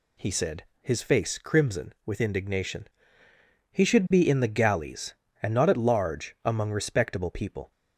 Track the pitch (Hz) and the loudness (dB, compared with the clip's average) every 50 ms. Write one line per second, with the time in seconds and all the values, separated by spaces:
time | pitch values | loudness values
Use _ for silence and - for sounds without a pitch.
0 | _ _ _ _ - 107 90 - 92 80 78 - - _ _ _ _ - 123 - | _ _ _ _ -6 -4 -2 -2 -4 -4 -6 -12 -16 _ _ _ _ -4 -4 -4
1 | - - 143 110 82 - - - _ - - 160 151 123 95 85 - - - _ | 2 2 2 2 2 -2 -8 -10 _ 2 2 4 4 2 -2 -6 -10 -10 -18 _
2 | _ - 101 - 120 107 98 98 95 98 98 95 92 - - - - - _ _ | _ -8 -2 -2 -2 -2 -2 -4 -4 -2 -4 -4 -4 -4 -8 -12 -14 -16 _ _
3 | _ _ _ _ _ _ _ _ _ _ _ _ _ _ _ - 196 - - 226 | _ _ _ _ _ _ _ _ _ _ _ _ _ _ _ 2 2 6 6 4
4 | 185 - 190 180 170 - 139 135 123 113 104 117 113 107 101 85 76 65 62 - | 4 6 4 4 6 4 4 2 0 0 2 2 2 2 2 0 -4 -8 -12 -12
5 | - - - _ _ _ _ _ - 107 110 120 143 185 190 123 113 120 120 107 | -14 -14 -16 _ _ _ _ _ -4 -2 2 2 4 4 2 2 2 2 2 2
6 | 95 82 76 73 - - - _ _ 123 113 110 104 107 104 104 - - _ 123 | 0 -2 -4 -8 -10 -18 -20 _ _ -2 -2 -2 -2 -2 -2 -4 -6 -2 _ 0
7 | 113 - - 98 90 85 _ - 107 95 _ 67 65 _ _ _ _ _ _ | 0 0 -4 -6 -6 -6 _ -6 -8 -8 _ -12 -14 _ _ _ _ _ _